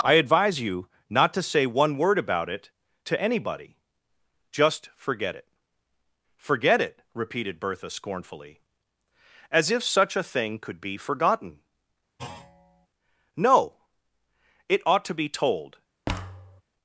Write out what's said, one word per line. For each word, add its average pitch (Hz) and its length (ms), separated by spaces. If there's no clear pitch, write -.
I 131 100
advise 160 460
you 92 280
not 143 240
to 185 80
say 139 240
one 139 280
word 180 220
about 87 320
it 98 220
to - 160
anybody. 101 560
Just - 460
forget 101 400
it."" - 140
Forget 151 440
it!" 95 220
repeated 110 420
Bertha 95 320
scornfully." 85 720
As 165 200
if 233 100
such - 340
a 196 60
thing 110 380
could 87 200
be 98 180
forgotten! 143 640
No! 175 480
It 196 180
ought 190 200
to 180 80
be 151 140
told. 90 500